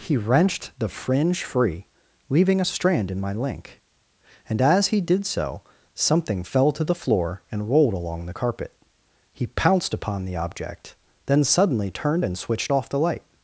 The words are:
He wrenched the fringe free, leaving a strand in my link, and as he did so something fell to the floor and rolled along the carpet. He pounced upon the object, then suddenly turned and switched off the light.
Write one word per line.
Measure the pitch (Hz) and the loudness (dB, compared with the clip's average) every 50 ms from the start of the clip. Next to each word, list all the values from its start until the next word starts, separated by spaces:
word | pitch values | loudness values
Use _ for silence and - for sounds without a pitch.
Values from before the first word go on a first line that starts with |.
He | - - 156 | -2 0 -2
wrenched | 120 104 107 123 151 180 190 - - - - _ - | 0 2 4 4 4 4 2 0 -4 -12 -14 _ -6
the | 113 98 | -6 -6
fringe | - - - - 131 139 151 175 180 - - | -6 -6 -2 0 0 2 2 0 0 -2 -6
free, | - - 127 123 95 78 87 - _ _ _ _ _ _ _ _ | -2 0 2 2 2 0 -4 -12 _ _ _ _ _ _ _ _
leaving | _ 131 156 185 185 190 190 | _ 2 4 4 4 2 0
a | 185 | 0
strand | - - - - 185 185 127 101 90 | -2 -4 0 0 2 2 2 0 -2
in | 95 95 | -4 -4
my | 98 98 98 | -4 -4 -4
link, | 110 110 110 95 - - - - _ _ _ _ _ _ _ _ _ _ _ - _ _ - | -4 -4 -4 -6 -8 -12 -18 -20 _ _ _ _ _ _ _ _ _ _ _ -20 _ _ -4
and | 113 107 | 0 2
as | 127 139 170 196 196 | 4 4 4 4 2
he | - 220 208 | 2 0 -2
did | 175 - 175 196 196 | 2 2 0 0 0
so | - - - 76 69 71 - _ - _ _ _ _ _ | -4 -4 -2 -2 -4 -6 -10 _ -20 _ _ _ _ _
something | - - - 160 170 165 - 104 92 87 | -4 0 2 2 2 2 0 -4 -4 -4
fell | - - 127 135 151 | 0 2 2 2 2
to | 139 - 156 | 2 0 -2
the | 156 - | -2 -2
floor | - - 127 113 92 85 82 90 - _ _ | -2 2 2 2 2 2 -2 -4 -8 _ _
and | - 104 107 107 | -6 -6 -4 2
rolled | 127 156 151 120 95 | 4 4 4 4 2
along | 87 85 82 82 85 85 | -2 -4 -4 -4 -6 -6
the | 87 | -8
carpet. | 87 - 127 120 113 - - - _ _ _ _ _ _ _ _ _ _ _ _ _ | -6 -2 -2 -2 -2 -4 -8 -10 _ _ _ _ _ _ _ _ _ _ _ _ _
He | - 123 | -6 -6
pounced | 120 _ - - 170 190 180 - - - | -4 _ 2 2 4 4 2 0 -4 -6
upon | - - - 101 95 92 | -4 -4 -4 -4 -4 -4
the | 92 90 | -4 -4
object, | 82 85 85 - - - 82 82 _ - - - _ _ _ _ _ _ | -4 -4 -6 -6 -8 -8 -8 -8 _ -16 -20 -20 _ _ _ _ _ _
then | - 139 147 143 | 0 2 2 4
suddenly | - - 175 196 185 139 107 101 98 | 2 2 2 2 2 2 0 -2 -2
turned | - - - 147 156 175 | -4 -2 -2 0 0 2
and | 156 98 90 | 0 -2 -2
switched | - - - 117 - - - | -4 -2 -4 -4 -2 0 0
off | 139 139 123 - | 0 -2 0 -2
the | - 139 | -2 0
light. | 156 175 147 107 _ _ _ _ | 0 0 -2 -4 _ _ _ _